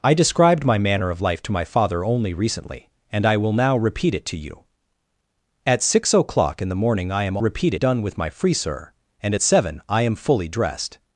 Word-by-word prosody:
"I 145 +5 +5
described 170 -1 +4
my 120 -5 +3
manner 100 -3 0
of 85 +1 -8
life 85 -4 -2
to - - -6
my - - -1
father 85 0 0
only 115 -4 -1
recently, 110 +6 -5 0.2
and 105 +1 -1
I 110 -1 +4
will 110 +1 0
now 130 +3 +3
repeat 120 +9 -1
it - - -7
to 90 - -5
you. 75 -2 -14 1.0
At - - +2
six - - +3
o'clock - - +2
in 95 - -4
the 90 - -4
morning 100 -3 -1
I 100 +1 -1
am 95 0 -4
repeat 115 - -1
done 130 -3 +1
with 100 -3 -6
my 80 -1 -4
friseur, 85 - -3 0.3
and 105 0 -2
at 100 - -1
seven - - +3
I 110 +3 +1
am 115 -2 0
fully 90 -4 0
dressed. 80 - -4
105 Hz, 210 wpm, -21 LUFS, 95-120 Hz, 1.0 s, I